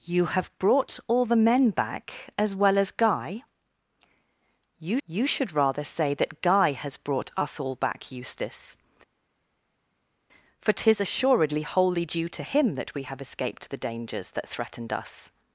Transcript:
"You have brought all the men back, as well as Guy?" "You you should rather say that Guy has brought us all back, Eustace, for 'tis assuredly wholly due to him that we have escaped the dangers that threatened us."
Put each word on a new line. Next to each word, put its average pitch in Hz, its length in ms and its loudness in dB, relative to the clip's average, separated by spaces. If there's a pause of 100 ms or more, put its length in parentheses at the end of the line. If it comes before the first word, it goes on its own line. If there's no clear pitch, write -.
"You 175 220 2
have - 320 -2
brought 233 500 2
all 247 180 2
the 226 100 2
men 233 340 6
back, - 680 -4
as 208 200 0
well 196 240 4
as 196 100 2
Guy?" 185 540 0 (1400)
"You 180 280 -2
you 190 200 -2
should 208 280 -2
rather 143 320 2
say 143 300 0
that - 260 -4
Guy 175 320 4
has 139 240 -6
brought - 400 -2
us 147 240 -2
all 131 140 -2
back, - 360 -4
Eustace, - 640 -8 (1800)
for - 140 0
'tis 220 260 4
assuredly 185 600 2
wholly 175 460 2
due 165 220 -4
to - 140 -8
him 233 340 0
that - 200 -6
we 139 80 -4
have 131 180 -10
escaped - 480 -8
the 139 80 -6
dangers 117 540 -6
that - 160 -6
threatened 117 460 -6
us." - 380 -8 (240)